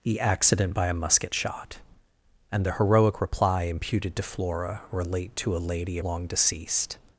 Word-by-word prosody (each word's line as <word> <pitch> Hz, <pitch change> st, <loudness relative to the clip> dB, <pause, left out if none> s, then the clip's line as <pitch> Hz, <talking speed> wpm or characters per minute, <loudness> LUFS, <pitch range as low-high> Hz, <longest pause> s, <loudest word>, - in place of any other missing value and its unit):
The 110 Hz, -2 st, -2 dB
accident 95 Hz, 0 st, +4 dB
by 100 Hz, -4 st, 0 dB
a 90 Hz, -, -1 dB
musket 85 Hz, -1 st, +4 dB
shot, -, -, -4 dB, 0.7 s
and 105 Hz, -2 st, -1 dB
the 95 Hz, -, 0 dB
heroic 110 Hz, +1 st, +4 dB
reply 95 Hz, -1 st, 0 dB
imputed 85 Hz, +3 st, -4 dB
to 100 Hz, -, -3 dB
Flora, 90 Hz, +1 st, -6 dB
relate 90 Hz, 0 st, -5 dB
to -, -, -2 dB
a 85 Hz, -, -3 dB
lady 85 Hz, +1 st, -5 dB
long 85 Hz, -1 st, -5 dB
deceased. -, -, +1 dB
90 Hz, 160 wpm, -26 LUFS, 85-100 Hz, 0.7 s, accident